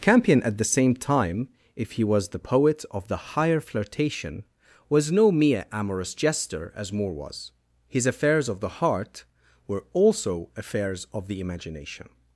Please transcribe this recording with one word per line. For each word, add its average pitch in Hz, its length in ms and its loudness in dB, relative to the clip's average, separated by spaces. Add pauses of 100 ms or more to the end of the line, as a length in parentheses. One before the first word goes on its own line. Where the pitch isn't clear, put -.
Campion, 202 400 6
at 107 160 -2
the 107 80 0
same 131 300 2
time, 123 540 -2 (260)
if 113 160 -8
he 113 120 -2
was 104 260 2
the 90 100 -10
poet 147 500 2
of 98 180 -8
the - 300 -6
higher 160 240 2
flirtation, 107 800 -6 (460)
was 147 220 2
no 208 200 6
mere 147 400 4
amorous 101 440 -4
jester, 113 600 -4
as 98 160 -8
Moore 101 220 -4
was. - 380 -12 (360)
His 127 200 0
affairs 147 420 0
of 98 120 -6
the 98 200 -6
heart 110 440 -2 (420)
were 98 260 -6
also 139 640 2
affairs 101 560 -6
of 95 140 -8
the 98 120 -6
imagination. 85 680 -10 (260)